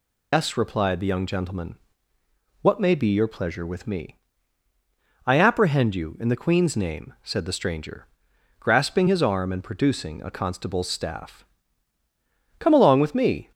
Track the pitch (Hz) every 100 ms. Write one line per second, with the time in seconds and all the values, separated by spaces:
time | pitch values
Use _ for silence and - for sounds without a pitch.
0 | _ _ _ 156 - - 110 110 98 90
1 | 95 92 95 95 90 92 85 - _ _
2 | _ _ _ _ _ _ 190 208 185 165
3 | 113 101 110 - 90 87 85 87 - 95
4 | - _ _ _ _ _ _ _ _ _
5 | _ _ - 135 208 240 190 143 117 95
6 | 80 87 117 120 - 175 170 113 90 78
7 | - - - 104 85 - 95 80 78 -
8 | - _ _ _ _ _ - 117 147 -
9 | 185 190 127 95 92 92 - 101 143 -
10 | 80 76 - - 92 90 95 90 90 -
11 | 82 80 - - _ _ _ _ _ _
12 | _ _ _ _ _ _ 330 302 180 135
13 | 147 247 233 80 -